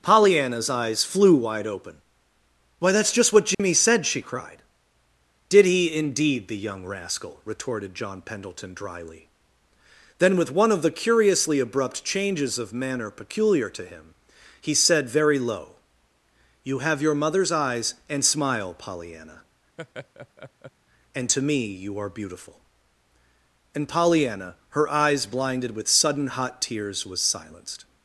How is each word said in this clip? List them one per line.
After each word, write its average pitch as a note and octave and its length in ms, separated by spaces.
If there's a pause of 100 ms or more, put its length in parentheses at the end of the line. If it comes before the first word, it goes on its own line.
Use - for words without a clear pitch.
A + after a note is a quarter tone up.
Pollyanna's D#3 680
eyes A#2 340
flew F#3+ 320
wide A2 320
open. F#2 340 (800)
"Why, F3+ 120
that's G#3 200
just A#3+ 200
what G#3+ 140
Jimmy F#3+ 300
said," A3 320
she - 140
cried. - 420 (840)
"Did G3 180
he, F3+ 280
indeed C#3+ 540
the A2 100
young G2 280
rascal!" F#2 600
retorted G#2+ 500
John G2 260
Pendleton, F#2+ 520
dryly. F2 560 (880)
Then, F#3 200
with D#3+ 120
one G3+ 220
of F#3+ 100
the D#3 100
curiously G3 680
abrupt B2+ 440
changes F#3+ 540
of A2 160
manner B2 380
peculiar F3 580
to F#2 160
him, D#2+ 300 (440)
he D3+ 140
said, C#3+ 360
very D3+ 280
low: A2 400 (840)
"You C3+ 160
have D3 220
your D3+ 140
mother's D#3 360
eyes C3 420 (160)
and C#3+ 160
smile, A#2+ 480
Pollyanna; E2+ 680 (1700)
and B2 160
to C#3 100
me C#3 240
you G2 340
are G2+ 120
beautiful." F2+ 500 (1120)
And D3 140
Pollyanna, C#3 680 (140)
her D3 180
eyes D3 380
blinded B2+ 500
with G#2+ 120
sudden C#3+ 400
hot B2+ 320
tears, G#2 460
was F#2 160
silenced. - 640 (180)